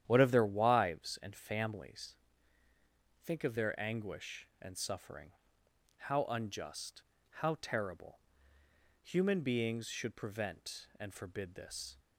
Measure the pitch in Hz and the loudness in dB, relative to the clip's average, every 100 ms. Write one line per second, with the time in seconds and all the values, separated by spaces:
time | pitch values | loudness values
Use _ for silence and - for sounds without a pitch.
0 | - 120 131 123 107 98 113 120 92 78 | 6 8 10 8 6 4 6 6 4 0
1 | - - 98 101 - 107 110 101 69 - | -8 -10 -10 -14 -4 -2 -2 -4 -12 -14
2 | - - _ _ _ _ _ _ _ _ | -16 -18 _ _ _ _ _ _ _ _
3 | _ _ - 165 139 113 107 - 107 113 | _ _ -6 -2 0 0 0 0 -2 -2
4 | 101 82 - - - _ 95 92 - 95 | -4 -8 -10 -12 -16 _ -12 -8 -6 -6
5 | - 73 73 _ _ _ _ _ _ _ | -8 -14 -16 _ _ _ _ _ _ _
6 | - 143 - 117 107 98 76 - - - | 0 0 2 -2 -2 -6 -8 -8 -12 -14
7 | _ _ _ - 156 156 - 113 98 90 | _ _ _ -4 -2 -2 -4 -2 -2 -8
8 | - - _ _ - - _ _ _ _ | -16 -20 _ _ -20 -20 _ _ _ _
9 | - 170 190 190 131 120 113 113 110 - | -2 2 4 2 2 2 2 0 -4 -4
10 | 117 - 113 104 101 85 - - - - | -6 -4 -6 -2 -4 -4 -12 -12 -16 -10
11 | 104 - 95 98 95 92 - - - - | -10 -8 -8 -6 -6 -8 -10 -10 -10 -14
12 | _ | _